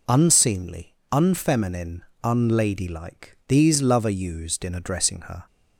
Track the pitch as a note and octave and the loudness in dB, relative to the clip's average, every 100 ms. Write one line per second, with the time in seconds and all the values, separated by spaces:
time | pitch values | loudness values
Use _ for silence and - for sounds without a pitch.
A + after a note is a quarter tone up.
0 | - B2+ E3 - B2 F#2+ F2 F2 - _ | 2 4 6 4 2 -2 -8 -14 -16 _
1 | _ C3+ F3+ F3+ - B2+ F#2+ F2+ E2+ F2 | _ 2 2 2 0 0 -2 -6 -8 -12
2 | - _ A#2 A#2+ A#2 A2+ G#2+ G2 F2+ D#2+ | -16 _ -2 2 2 2 0 -2 -6 -8
3 | F2+ _ - _ - C3+ D#3+ D3 C3 B2 | -12 _ -20 _ 0 4 4 4 2 2
4 | A2 F#2+ F#2 D#2+ D#2+ - F#2 F2+ E2+ F2+ | 2 -2 -4 -8 -6 -6 -6 -8 -6 -2
5 | - F#2 - F2 - _ _ | -2 -4 -12 -16 -16 _ _